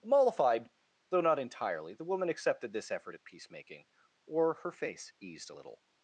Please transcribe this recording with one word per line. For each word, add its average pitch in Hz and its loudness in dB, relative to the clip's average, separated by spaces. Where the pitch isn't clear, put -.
Mollified, 180 4
though 180 4
not 160 4
entirely, 95 -4
the 160 -14
woman 185 -2
accepted 135 -2
this 104 -6
effort 90 -6
at - -18
peacemaking 76 -18
or 160 0
her - -10
face 117 -10
eased 82 -14
a 82 -16
little. 65 -18